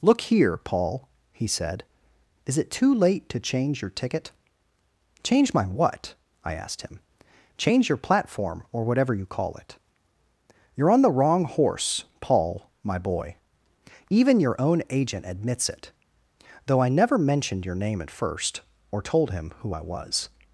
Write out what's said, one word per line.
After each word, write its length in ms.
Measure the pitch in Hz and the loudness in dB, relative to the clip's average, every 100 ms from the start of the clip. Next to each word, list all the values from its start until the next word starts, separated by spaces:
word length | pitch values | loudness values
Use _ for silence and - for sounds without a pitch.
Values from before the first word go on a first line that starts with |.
"Look 180 | 185 233 | 6 4
here, 360 | - 220 113 82 | 2 4 4 0
Paul," 500 | - 92 87 120 _ _ _ | -4 -2 -2 -6 _ _ _
he 140 | _ | _
said, 380 | 110 - 82 92 - _ _ _ _ _ - | -6 -4 -6 -8 -14 _ _ _ _ _ -6
"is 100 | 135 | -4
it 140 | - | -4
too 220 | - 269 | 0 2
late 360 | 247 180 196 _ | 4 2 2 _
to 100 | - | -8
change 440 | - 131 139 139 | -4 -2 -2 -4
your 80 | 95 | -6
ticket?" 400 | - 127 160 - _ _ _ _ _ _ _ _ _ | -8 -6 -6 -8 _ _ _ _ _ _ _ _ _
"Change 320 | - 262 262 | 0 4 4
my 120 | 151 | 2
what?" 500 | 98 107 165 - - - _ _ | -2 0 -2 -2 -18 -20 _ _
I 120 | 82 | -10
asked 260 | 80 - - | -8 -10 -12
him. 200 | - 107 _ _ _ _ _ - | -14 -18 _ _ _ _ _ -4
"Change 320 | - 254 233 | 2 2 2
your 80 | 143 | -2
platform 680 | - 190 - - 95 82 - | 0 0 0 -6 -6 -6 -8
or 140 | 117 113 | -4 0
whatever 280 | 120 131 | 0 0
you 120 | 104 92 | -2 -4
call 300 | - 92 - | -6 -6 -6
it! 200 | - - _ _ _ _ _ _ _ _ _ | -20 -20 _ _ _ _ _ _ _ _ _
You're 160 | - 151 | 0 4
on 120 | 247 | 6
the 100 | 262 | 6
wrong 320 | 131 143 175 | 4 4 4
horse, 600 | 156 - 131 - - - - _ | 0 2 2 2 -6 -6 -10 _
Paul, 480 | - 120 85 85 _ _ | 0 2 2 -8 _ _
my 160 | 101 92 | -6 -4
boy. 380 | 98 87 73 - _ _ _ _ - - _ | -2 -4 -6 -16 _ _ _ _ -20 -20 _
Even 300 | 208 262 240 | 2 6 4
your 140 | 135 - | 4 2
own 220 | 139 170 - | 2 2 0
agent 340 | 135 123 98 | -2 -2 -6
admits 420 | 92 92 113 123 - | -8 -6 -6 -4 -6
it 220 | - - _ _ _ _ _ - - - | -6 -18 _ _ _ _ _ -20 -14 0
though 140 | 131 | 2
I 80 | 123 | 4
never 280 | 139 233 262 | 4 4 4
mentioned 480 | 143 143 - 98 | 2 0 -2 -6
your 120 | 92 90 | -4 -4
name 240 | 104 104 | -2 -4
at 100 | 78 | -8
first 500 | - 95 76 - - _ _ _ | -6 -6 -4 -8 -8 _ _ _
or 100 | 104 | -8
told 300 | - 160 143 | -2 0 0
him 220 | 90 78 - | -4 -10 -10
who 140 | 104 | -8
I 120 | 82 | -8
was. 480 | 82 82 - - - _ _ | -8 -10 -8 -8 -8 _ _